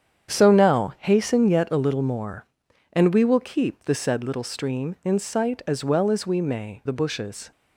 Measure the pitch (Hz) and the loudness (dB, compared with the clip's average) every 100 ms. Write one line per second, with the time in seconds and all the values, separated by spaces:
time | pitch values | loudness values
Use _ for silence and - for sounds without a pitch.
0 | _ _ - - 202 196 196 131 98 - | _ _ -12 4 6 8 6 4 -2 -6
1 | - 208 - 240 226 170 165 156 135 135 | 0 0 2 2 4 2 0 0 0 0
2 | 135 120 104 - _ _ _ _ _ 175 | -2 -4 -6 -10 _ _ _ _ _ 0
3 | 175 208 233 247 247 - 233 - - 139 | 2 4 2 0 0 -4 -4 -4 -4 -4
4 | - 120 120 127 120 - 139 127 143 185 | -2 -4 -4 -8 -10 -8 -6 -4 -6 -6
5 | 185 196 - 226 233 247 - 139 139 151 | -4 -4 -2 -4 -4 -4 -6 -4 0 0
6 | 202 208 180 180 160 117 107 104 139 131 | 0 -2 -2 -2 -2 -4 -8 -10 -8 -4
7 | 156 - 104 101 - _ _ | -4 -4 -10 -12 -20 _ _